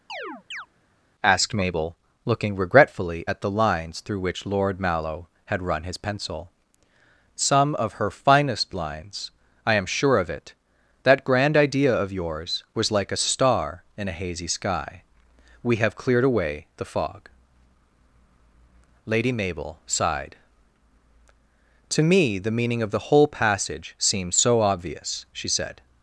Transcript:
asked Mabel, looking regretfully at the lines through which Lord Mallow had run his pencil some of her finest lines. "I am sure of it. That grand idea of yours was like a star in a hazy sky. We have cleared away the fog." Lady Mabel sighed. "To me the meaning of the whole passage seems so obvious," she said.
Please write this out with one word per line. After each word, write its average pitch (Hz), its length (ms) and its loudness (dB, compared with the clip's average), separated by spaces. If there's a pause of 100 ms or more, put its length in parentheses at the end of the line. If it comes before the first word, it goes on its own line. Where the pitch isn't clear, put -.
(1200)
asked 95 300 2
Mabel, 85 420 -4 (300)
looking 110 300 -2
regretfully 90 680 4
at 98 160 -6
the 104 100 -2
lines 92 500 0
through 104 180 -6
which 90 260 -4
Lord 98 340 -2
Mallow 82 480 -4 (180)
had 95 180 -4
run 80 200 -4
his 87 140 -10
pencil 87 540 -8 (840)
some 143 400 2
of 110 180 -2
her 104 160 -2
finest 139 640 2
lines. 82 580 -8 (360)
"I 113 80 4
am 98 100 2
sure 131 340 2
of 85 100 -2
it. - 240 -10 (500)
That 135 220 4
grand 139 320 4
idea 139 360 4
of 98 200 0
yours 82 500 -6 (100)
was 110 180 0
like 101 200 0
a 117 60 -2
star 87 680 0 (140)
in 101 100 -6
a 92 60 -4
hazy 87 340 -6
sky. 87 560 -4 (580)
We 120 160 2
have 107 180 0
cleared 123 280 2
away 85 520 0
the 120 100 -8
fog." - 440 -6 (1800)
Lady 113 260 0
Mabel 85 540 -6
sighed. 76 500 -2 (1500)
"To - 120 2
me 156 360 4
the 104 140 -4
meaning 120 300 0
of 101 100 -2
the - 180 -4
whole 147 180 8
passage 98 720 -2
seems 90 380 -2
so 120 260 4
obvious," 92 720 -4
she - 160 -10
said. - 340 -6 (200)